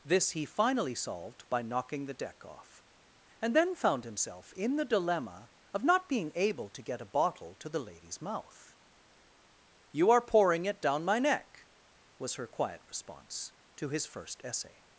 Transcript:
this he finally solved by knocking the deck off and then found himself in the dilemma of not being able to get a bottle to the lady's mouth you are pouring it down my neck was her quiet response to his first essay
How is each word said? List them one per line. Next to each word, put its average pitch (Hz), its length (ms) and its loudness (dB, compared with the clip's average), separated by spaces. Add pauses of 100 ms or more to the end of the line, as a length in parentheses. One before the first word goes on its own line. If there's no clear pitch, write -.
this 180 280 2
he 156 140 -4
finally 214 500 0
solved 98 540 -8
by 120 120 2
knocking 123 440 -4
the 135 80 -10
deck 117 300 -10
off - 400 -18 (560)
and 233 160 0
then 349 200 4
found 147 280 0
himself 104 500 -8
in 226 220 -2
the 302 100 0
dilemma 170 680 -2 (220)
of 202 100 -2
not 359 260 2
being 185 260 0
able 170 340 0
to - 120 -16
get 123 200 -6
a 117 40 -10
bottle 135 500 0
to - 140 -12
the 156 100 -4
lady's 85 420 -12
mouth - 540 -10 (1160)
you 170 200 6
are 240 100 8
pouring 185 440 6
it 202 160 -4
down 151 240 2
my 208 140 2
neck - 500 0 (480)
was 127 180 -6
her 123 120 -8
quiet 98 400 -4
response - 680 -12 (220)
to 147 140 -6
his 143 160 -4
first - 380 -14
essay - 420 -10 (120)